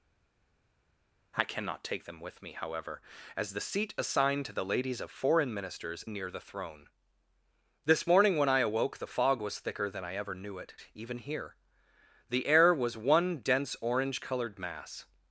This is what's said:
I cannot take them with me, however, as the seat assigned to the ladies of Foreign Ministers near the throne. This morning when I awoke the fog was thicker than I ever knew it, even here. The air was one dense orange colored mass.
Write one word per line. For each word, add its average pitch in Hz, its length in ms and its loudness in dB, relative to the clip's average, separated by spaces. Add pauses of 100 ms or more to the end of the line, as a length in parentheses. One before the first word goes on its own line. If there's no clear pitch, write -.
(1400)
I 113 60 2
cannot 98 400 -4
take - 220 -6
them 82 160 -12
with 87 220 -10
me, 82 100 -12
however, 80 500 -6 (320)
as 98 200 -4
the 104 60 -2
seat 214 380 -4
assigned 139 480 0
to 104 60 -10
the 101 120 -2
ladies 117 360 0
of 87 100 -6
Foreign 143 420 2
Ministers 87 560 -6
near 98 240 -6
the 92 80 -6
throne. 78 480 -10 (960)
This 156 240 4
morning 190 280 8
when 143 120 4
I 131 120 4
awoke 113 380 2
the - 80 -6
fog 131 340 2
was 104 200 -4
thicker 101 320 -2
than 92 120 -6
I 90 120 -6
ever 101 180 -4
knew 95 240 -8
it, - 160 -12 (220)
even 113 240 -8
here. 117 360 -8 (760)
The 127 180 0
air 165 260 8
was 120 240 0
one 160 400 4
dense 131 420 0
orange 127 400 0
colored 120 380 -4
mass. 85 480 -8 (240)